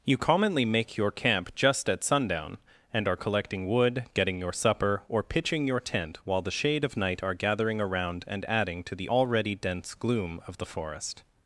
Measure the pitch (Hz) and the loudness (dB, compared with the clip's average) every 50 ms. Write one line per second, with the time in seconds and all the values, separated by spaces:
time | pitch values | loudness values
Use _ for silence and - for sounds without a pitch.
0 | _ - 135 120 - - 160 185 208 208 185 143 123 110 113 113 113 - - - | _ 2 2 4 6 4 4 6 4 2 2 2 2 4 2 2 0 0 -2 0
1 | 104 104 - - - 123 110 92 87 - - - - 135 139 - - - 95 - | 0 0 0 2 2 2 2 2 0 -4 -2 2 4 4 4 4 0 0 0 0
2 | - - 147 143 131 98 87 80 73 87 95 - _ - - - _ _ - 110 | 2 2 2 2 2 0 -2 -2 -4 -8 -12 -14 _ -20 -20 -20 _ _ -2 0
3 | 104 98 90 - - 110 101 104 98 - 107 95 92 92 110 123 123 123 123 127 | 2 0 0 0 0 0 0 0 0 -2 -6 -4 -2 0 2 4 4 2 2 -2
4 | 120 - _ - 95 95 92 90 90 87 - - - 113 104 - - 101 101 98 | -8 -2 _ 2 2 2 0 -2 -4 -4 -4 2 2 2 4 4 2 0 0 -2
5 | - - 113 107 101 - - 165 165 - 170 156 143 135 127 120 - - - 104 | -4 -2 -2 -2 -2 0 -2 -2 0 0 -2 0 0 0 0 -2 -2 -2 -2 -2
6 | 85 78 85 - _ 98 95 95 87 95 - - - 147 151 151 147 131 - 113 | -2 -4 -10 -12 _ 0 0 0 0 -2 -4 0 0 0 0 0 -2 -2 0 0
7 | 98 92 92 - - 95 92 87 - 104 107 101 110 110 110 107 104 95 92 90 | 0 0 0 -2 -2 -4 -2 0 0 0 2 2 0 -2 0 -2 -2 0 0 -2
8 | 90 87 87 87 - 98 101 98 - - 110 113 104 90 85 87 90 - - 92 | -2 -2 -4 -6 -8 -6 -6 -6 -4 0 0 0 0 0 -4 -8 -8 -10 -10 -8
9 | 92 - 120 127 131 123 117 110 104 104 104 98 - 95 90 90 - - - - | -4 0 2 2 2 2 2 0 0 -2 -4 -2 -2 -4 -4 -4 -6 -10 -10 -4
10 | - 117 123 113 95 85 82 85 - - 90 - 90 - - 87 80 78 76 - | -2 0 0 0 -2 -4 -6 -10 -10 -14 -10 -10 -10 -8 -6 -8 -6 -6 -8 -8
11 | - - - - - _ _ _ _ | -10 -12 -12 -14 -18 _ _ _ _